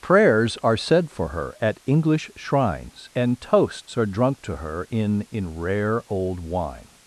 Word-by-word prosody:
Prayers 120 - +6
are 115 -2 +3
said 165 +6 +3
for - - -5
her - - -7
at 110 -1 0
English 155 +3 +2
shrines, 95 - -2
and 125 0 +1
toasts 205 -9 +1
are 115 - +3
drunk 125 +7 0
to - - -8
her 80 +2 -7
in 105 -2 0
in 95 -8 -6
rare 105 +7 -1
old 95 -2 -3
wine. 85 -6 -6
110 Hz, 160 wpm, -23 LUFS, 90-130 Hz, -, Prayers